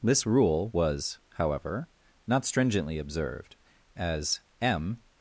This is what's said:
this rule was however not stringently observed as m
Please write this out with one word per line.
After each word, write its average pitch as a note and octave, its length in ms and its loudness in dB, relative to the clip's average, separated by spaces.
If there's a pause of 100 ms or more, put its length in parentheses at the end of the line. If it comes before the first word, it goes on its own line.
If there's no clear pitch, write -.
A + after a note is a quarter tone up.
this B2+ 220 2
rule G#2+ 480 4
was D2+ 460 0 (160)
however D#2+ 540 -2 (380)
not C3 180 0
stringently F#2+ 540 0
observed C#2+ 580 -6 (380)
as D#2+ 460 -4 (200)
m G#2+ 400 -2 (200)